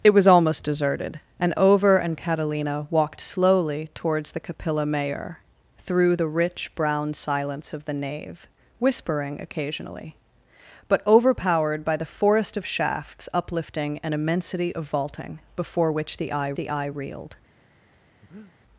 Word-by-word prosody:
It 210 -1 +9
was 200 -1 +7
almost 170 -4 +7
deserted, 150 +1 -2 0.2
and 175 -1 +2
Over 195 0 +7
and 170 -3 -2
Catalina 150 -3 -2
walked 155 -2 +1
slowly 175 -5 +2
towards 155 -2 -2
the - - -6
Capilla 155 -2 -3
Mayor, 150 +2 -3 0.5
through 180 -1 +3
the 170 -2 0
rich 170 +3 -2
brown 150 -1 -1
silence 140 0 -4
of 150 -1 -9
the 150 - -5
nave, 145 +4 -8 0.3
whispering 150 - -1
occasionally, 155 +1 -7 0.7
but - - +3
overpowered 185 -10 +4
by 160 0 0
the 160 - -5
forest 210 +6 +2
of 205 -3 -5
shafts - - -3
uplifting 155 -4 -3
an 160 -2 -4
immensity 175 +3 -2
of 165 -2 -6
vaulting 145 +2 -5 0.2
before 170 -2 0
which 155 0 -3
the - - -6
eye 140 -1 -2
the - - -6
eye 145 -1 -3
reeled. 140 -1 -10
155 Hz, 135 wpm, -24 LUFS, 150-175 Hz, 0.7 s, It